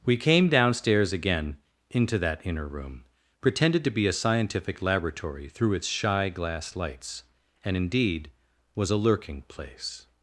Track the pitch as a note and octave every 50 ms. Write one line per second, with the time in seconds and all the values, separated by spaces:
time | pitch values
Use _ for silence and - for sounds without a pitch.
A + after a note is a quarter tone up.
0 | _ B2 B2 A#2+ - D#3 D#3+ F3 F#3 F3 D3+ C3 A#2+ B2 A#2+ - - A#2 G#2+ G#2
1 | G#2 F2+ G2 F2 E2 G2 F2+ D#2+ D#2 D2 C#2+ - _ _ _ _ _ _ - B2
2 | A#2+ A2 A2+ G2 F2 E2 D#2+ - - F#2 E2 D#2 D2+ D2 C#2+ D2 C#2 C2+ C2 A#1+
3 | - _ _ _ _ _ _ _ - C3+ - - D3+ E3 E3 F3 D3+ C#3 G#2+ A2
4 | G#2 F#2+ F2+ - - A2+ A2+ A#2 A2 G2+ - G2 - - F#2 - F2+ F#2 F#2+ F#2+
5 | E2 D#2+ D2+ - - D#2+ C#2+ C#2+ C#2+ C#2 _ - A#2 A2 G2 F2 - - - -
6 | - G#2+ G2 G2 G2 G2 F2 F2+ E2+ E2 E2 D#2+ - - - F#2 F2 D2+ - -
7 | - - - - _ _ _ _ _ _ _ _ - G#2 F#2 F#2 F2+ F2 G#2 B2+
8 | B2 G2+ E2 D#2+ D2+ C#2+ _ _ _ _ _ _ _ _ _ G#2+ G2+ F2+ G#2 G#2
9 | G#2 A2+ G#2+ - - - C#2+ C#2 - _ - - C#2+ C#2 - - - - - -
10 | - _ _ _